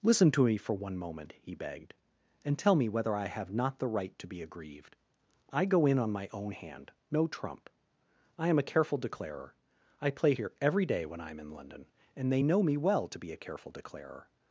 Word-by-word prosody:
"Listen 200 Hz, -7 st, +8 dB
to 135 Hz, -2 st, +5 dB
me 110 Hz, -2 st, +3 dB
for 105 Hz, +2 st, -3 dB
one 100 Hz, -2 st, -6 dB
moment," 80 Hz, -3 st, -9 dB
he -, -, -14 dB
begged, -, -, -10 dB, 0.5 s
"and 145 Hz, 0 st, 0 dB
tell 200 Hz, +4 st, +6 dB
me 135 Hz, -10 st, +3 dB
whether 110 Hz, -1 st, 0 dB
I 100 Hz, -1 st, -2 dB
have 95 Hz, 0 st, -7 dB
not 130 Hz, +4 st, -1 dB
the 130 Hz, -, -2 dB
right 100 Hz, -5 st, -4 dB
to -, -, -11 dB
be 90 Hz, -3 st, -11 dB
aggrieved. 75 Hz, -3 st, -14 dB, 0.6 s
I 185 Hz, -, +2 dB
go 185 Hz, -5 st, +5 dB
in 135 Hz, -2 st, +5 dB
on 110 Hz, -3 st, 0 dB
my 100 Hz, -1 st, -5 dB
own 100 Hz, 0 st, -6 dB
hand, -, -, -14 dB, 0.2 s
no 155 Hz, +2 st, +3 dB
trump. -, -, -10 dB, 0.7 s
I 165 Hz, -, -2 dB
am 170 Hz, -3 st, +5 dB
a 140 Hz, -, 0 dB
careful 155 Hz, -2 st, +3 dB
declarer. 125 Hz, -3 st, -8 dB, 0.5 s
I 145 Hz, -, +2 dB
play 140 Hz, +1 st, +3 dB
here 120 Hz, -6 st, -2 dB
every 185 Hz, +8 st, +3 dB
day 85 Hz, -, -1 dB
when 85 Hz, +2 st, -10 dB
I 80 Hz, -2 st, -10 dB
am 75 Hz, 0 st, -12 dB
in 75 Hz, 0 st, -13 dB
London, 70 Hz, -2 st, -16 dB, 0.3 s
and 130 Hz, 0 st, -1 dB
they 135 Hz, +1 st, +3 dB
know 170 Hz, +8 st, +5 dB
me 150 Hz, -7 st, +3 dB
well 190 Hz, +8 st, +2 dB
to -, -, -10 dB
be -, -, -10 dB
a -, -, -13 dB
careful -, -, -11 dB
declarer. -, -, -14 dB
125 Hz, 225 wpm, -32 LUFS, 95-150 Hz, 0.7 s, Listen